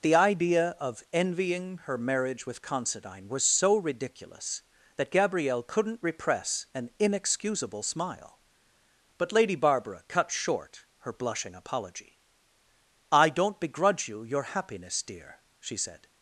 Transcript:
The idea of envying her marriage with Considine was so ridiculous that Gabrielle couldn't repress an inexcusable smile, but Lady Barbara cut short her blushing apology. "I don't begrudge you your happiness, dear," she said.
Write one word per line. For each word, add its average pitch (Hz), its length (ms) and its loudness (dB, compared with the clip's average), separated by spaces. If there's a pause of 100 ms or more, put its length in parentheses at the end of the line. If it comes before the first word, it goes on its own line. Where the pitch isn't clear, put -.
The 156 140 6
idea 175 640 4
of 123 240 -6 (100)
envying 180 680 -2
her 131 180 -4
marriage 131 500 -2
with 123 160 -10
Considine 101 640 -6
was 127 160 -2
so 196 320 4
ridiculous 127 880 -6 (340)
that 143 160 -2
Gabrielle 175 500 2
couldn't 214 400 -2
repress - 720 -2
an 120 240 -6
inexcusable 202 840 -2
smile, - 580 -8 (760)
but 175 160 -2
Lady 208 240 6
Barbara 123 520 2
cut - 220 0
short - 560 -4 (140)
her 123 120 -8
blushing 110 420 -6
apology. - 680 -10 (920)
"I 156 180 8
don't 190 300 -2
begrudge 170 480 0
you 107 160 -10
your 135 180 -2
happiness, 101 600 -8
dear," 82 400 -16 (180)
she - 160 -10
said. 87 320 -10 (140)